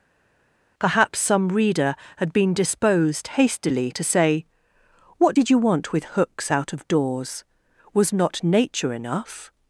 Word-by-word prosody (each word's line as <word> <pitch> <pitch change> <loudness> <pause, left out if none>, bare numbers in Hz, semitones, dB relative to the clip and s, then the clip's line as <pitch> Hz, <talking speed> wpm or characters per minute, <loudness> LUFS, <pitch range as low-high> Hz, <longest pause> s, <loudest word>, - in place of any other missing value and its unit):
Perhaps - - +2
some 195 -3 +2
reader 185 -9 +1 0.2
had 185 -4 -4
been 195 -3 +3
disposed 175 -5 +1
hastily 150 - 0
to 150 - -7
say: 160 -2 +2 0.7
"What 345 -4 +4
did 270 -3 +2
you 255 - +6
want 210 -11 0
with 160 +1 -4
hooks 180 -4 -2
out 140 0 -1
of 150 - -11
doors? 130 -5 -2 0.5
Was 205 -2 +2
not 180 -4 -1
Nature 175 - +1
enough?" 120 - -8
175 Hz, 135 wpm, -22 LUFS, 150-205 Hz, 0.7 s, you